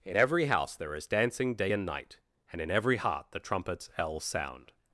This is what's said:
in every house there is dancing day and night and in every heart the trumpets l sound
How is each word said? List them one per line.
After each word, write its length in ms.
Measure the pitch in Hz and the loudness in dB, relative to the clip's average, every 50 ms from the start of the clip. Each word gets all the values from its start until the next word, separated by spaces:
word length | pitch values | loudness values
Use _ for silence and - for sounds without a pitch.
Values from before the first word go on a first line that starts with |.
| _ | _
in 140 | 95 92 | 2 4
every 300 | 101 123 135 160 175 156 | 4 6 6 4 0 2
house 320 | 143 104 80 71 - - | 4 2 2 2 0 -4
there 180 | - 85 76 76 | -8 -8 -6 -6
is 120 | 76 - | -8 -4
dancing 480 | - 110 104 113 123 - - 131 127 120 | 0 2 4 4 2 2 -2 -2 -2 0
day 180 | 101 98 95 | 0 0 0
and 140 | 104 101 98 | 2 0 0
night 340 | 87 73 71 65 _ - _ _ _ _ _ _ _ | -4 -4 -6 -8 _ -20 _ _ _ _ _ _ _
and 80 | - 85 | -8 -6
in 100 | 80 80 | -4 0
every 260 | 92 110 107 127 127 | 0 2 2 2 0
heart 300 | 104 - 113 78 71 - _ | 2 2 0 0 -2 -6 _
the 80 | - - | -10 -10
trumpets 500 | - - 104 92 90 - 90 - - - - | -4 -2 -2 -2 -2 -4 -6 -6 -8 -10 -4
l 220 | - 82 78 78 78 | -4 -2 -2 -2 -6
sound 540 | - - - 87 73 69 64 64 64 - _ _ _ _ | -6 -4 -4 -4 -4 -6 -10 -14 -20 -20 _ _ _ _